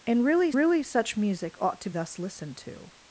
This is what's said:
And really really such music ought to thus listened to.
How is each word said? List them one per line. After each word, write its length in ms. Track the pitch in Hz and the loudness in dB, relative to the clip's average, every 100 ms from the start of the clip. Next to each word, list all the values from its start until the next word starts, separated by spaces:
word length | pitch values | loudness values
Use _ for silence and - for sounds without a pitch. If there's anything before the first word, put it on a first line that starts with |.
| - | 2
And 180 | 240 | 2
really 260 | 254 339 349 | 4 4 4
really 280 | 254 330 339 | 4 4 2
such 360 | 277 247 226 214 | 2 0 0 0
music 440 | 208 185 165 - | 0 -2 -6 -2
ought 200 | 185 - | -2 -2
to 80 | 190 | -6
thus 280 | 170 165 - | -4 -6 -6
listened 400 | 185 - 151 127 | -8 -8 -12 -12
to. 340 | - - - - - | -14 -16 -18 -20 -20